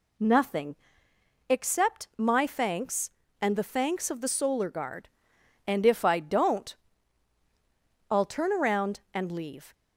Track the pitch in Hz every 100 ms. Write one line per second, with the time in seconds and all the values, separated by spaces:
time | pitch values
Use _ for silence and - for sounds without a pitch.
0 | _ _ 214 247 269 160 147 - _ _
1 | _ _ _ _ _ 254 - - 415 -
2 | - - 220 240 285 - 226 175 254 -
3 | - _ _ _ 208 208 208 254 277 349
4 | - 262 254 - 277 262 185 165 135 170
5 | - _ _ _ _ _ - 202 220 226
6 | 190 170 151 202 359 208 - - _ _
7 | _ _ _ _ _ _ _ _ _ _
8 | _ 202 196 - 349 403 254 202 202 202
9 | _ 190 185 170 156 135 - _ _